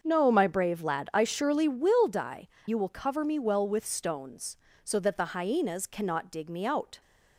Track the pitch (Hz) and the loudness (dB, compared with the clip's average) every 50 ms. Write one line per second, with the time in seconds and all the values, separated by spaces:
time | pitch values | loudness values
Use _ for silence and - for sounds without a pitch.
0 | _ 311 320 320 294 254 233 202 196 185 156 196 180 175 175 170 165 156 143 139 | _ 2 4 6 6 6 6 6 6 4 2 0 0 0 -2 -2 -2 -2 -2 -2
1 | - - - 202 226 220 - - 294 285 294 294 320 302 254 240 294 381 466 494 | -4 0 2 2 2 2 0 -2 0 0 2 2 2 0 0 0 2 4 4 4
2 | 453 277 180 190 123 123 131 - 190 _ _ _ _ - 226 226 196 180 - - | 4 4 2 -4 -6 -6 -10 -14 -16 _ _ _ _ -2 0 0 0 -2 -4 -4
3 | - 269 269 302 302 302 311 302 247 214 202 202 202 202 202 220 - - - - | -4 -4 -2 -2 -2 -2 -2 -2 0 0 0 0 0 0 -2 -2 -2 -4 -8 -4
4 | - 170 156 139 135 131 - - - - - _ _ _ _ _ _ - - 208 | -4 -4 -4 -4 -8 -14 -14 -12 -12 -12 -12 _ _ _ _ _ _ -2 -2 2
5 | 175 202 190 - 175 160 - 180 175 190 254 359 330 196 165 190 - - - - | 2 0 0 0 -4 -2 -2 -4 -2 0 0 0 0 0 -2 -4 -8 -8 -6 -4
6 | 208 185 165 160 - - - 160 156 160 170 175 190 240 302 254 - _ - - | -2 -2 -2 -2 -4 -6 -10 -10 -8 -8 -6 -4 -2 -2 -2 -2 -4 _ -16 -20
7 | _ _ _ _ _ _ _ | _ _ _ _ _ _ _